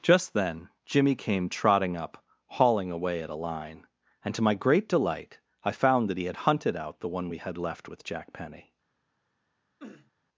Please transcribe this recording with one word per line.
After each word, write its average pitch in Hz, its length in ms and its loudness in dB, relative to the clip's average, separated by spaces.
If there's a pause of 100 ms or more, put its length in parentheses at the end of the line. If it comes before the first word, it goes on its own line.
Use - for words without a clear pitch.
Just - 320 4
then 87 360 -4 (160)
Jimmy 139 280 4
came 95 340 0
trotting 95 480 2
up, 80 280 -10 (240)
hauling 107 440 2
away 87 300 -2
at 78 80 -8
a 78 60 -8
line, 80 500 -8 (400)
and 104 80 -4
to - 80 -2
my 107 140 6
great 147 340 2
delight 87 500 -2 (240)
I 101 80 0
found 123 380 2
that 92 80 -2
he 90 80 -4
had 90 120 -4
hunted 151 380 0
out 78 260 -8
the 87 100 -6
one 90 200 -4
we 85 120 -6
had 87 180 -8
left 82 320 -6
with 82 160 -14
Jack 80 300 -10
Penny. 78 400 -14 (1600)